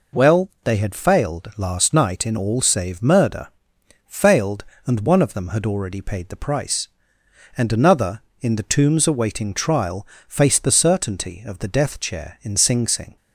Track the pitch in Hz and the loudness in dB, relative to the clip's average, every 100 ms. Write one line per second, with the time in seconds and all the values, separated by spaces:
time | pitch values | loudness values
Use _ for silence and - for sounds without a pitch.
0 | _ 123 139 175 185 _ - 110 104 - | _ 2 4 4 0 _ -2 0 -2 -2
1 | - 190 98 82 - - 92 92 - 156 | 2 2 2 -4 -12 -6 -6 -2 2 2
2 | 110 90 - 110 98 123 - 104 90 87 | 2 -2 -4 -2 -2 0 0 -2 -4 -2
3 | 117 190 135 - - _ _ _ _ _ | 2 4 4 -2 -12 _ _ _ _ _
4 | _ - 196 170 98 104 - _ - 117 | _ 2 4 4 2 -6 -12 _ -4 -2
5 | 113 185 139 104 90 107 107 101 95 98 | 2 2 2 -2 -4 -4 -2 -4 -4 -6
6 | - 98 87 101 - 143 - - - _ | -6 -6 -8 -10 -6 -6 -4 -6 -6 _
7 | _ _ _ _ - - 117 110 156 165 | _ _ _ _ -14 -4 0 4 4 4
8 | 92 104 _ _ 120 107 - - 143 160 | 2 -6 _ _ -4 -4 -2 2 2 2
9 | 165 135 110 - 107 - - 156 92 92 | 0 0 -2 -4 -8 -4 -2 0 -2 -6
10 | - - _ - 143 - 135 - 165 185 | -12 -20 _ 0 2 2 2 2 2 2
11 | - 95 92 87 117 90 104 127 147 - | -2 -8 -10 -12 -14 -8 -4 -2 -2 -4
12 | - 82 - - 107 101 - 120 113 - | -8 -8 -12 -14 -6 0 2 2 0 -4
13 | 85 _ _ | -8 _ _